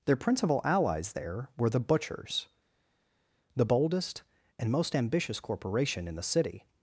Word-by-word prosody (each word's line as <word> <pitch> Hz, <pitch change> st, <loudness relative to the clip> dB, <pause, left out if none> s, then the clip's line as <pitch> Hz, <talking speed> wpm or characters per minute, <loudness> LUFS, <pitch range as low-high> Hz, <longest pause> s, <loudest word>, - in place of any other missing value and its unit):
Their 140 Hz, -, +6 dB
principal 235 Hz, -, +2 dB
allies 105 Hz, -, +2 dB
there 115 Hz, +6 st, -7 dB
were 115 Hz, -2 st, +2 dB
the 130 Hz, -, +2 dB
butchers, 155 Hz, +6 st, 0 dB, 1.1 s
the 120 Hz, -, +4 dB
boldest 155 Hz, +10 st, +1 dB, 0.3 s
and 115 Hz, -1 st, -1 dB
most 160 Hz, +2 st, +1 dB
ambitious 125 Hz, -2 st, 0 dB
corporation 100 Hz, -3 st, -2 dB
in 80 Hz, -, -8 dB
the 85 Hz, -, -8 dB
city. 165 Hz, +8 st, 0 dB
125 Hz, 140 wpm, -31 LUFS, 110-165 Hz, 1.1 s, Their